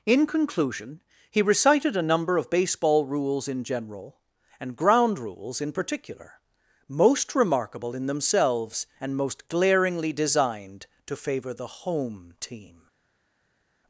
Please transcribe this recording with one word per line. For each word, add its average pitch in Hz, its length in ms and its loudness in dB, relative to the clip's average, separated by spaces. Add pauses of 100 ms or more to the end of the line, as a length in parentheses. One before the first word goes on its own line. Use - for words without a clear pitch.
In 269 200 6
conclusion, 156 760 -2 (280)
he 214 120 2
recited 262 540 4
a 185 60 2
number 165 360 2
of 147 120 -2
baseball 160 560 2
rules 139 420 -2
in 131 160 -4
general 113 560 -8 (400)
and 127 160 -10
ground 208 440 4
rules 107 420 -8
in 147 100 -4
particular, - 720 -8 (460)
most 185 480 2
remarkable 123 580 0
in 131 140 -6
themselves 139 800 0 (140)
and 135 160 -6
most 139 340 -6
glaringly 180 640 2
designed 123 760 -2 (200)
to - 100 -8
favor 127 380 -4
the 123 120 -10
home 113 760 -8
team. 87 420 -14 (1080)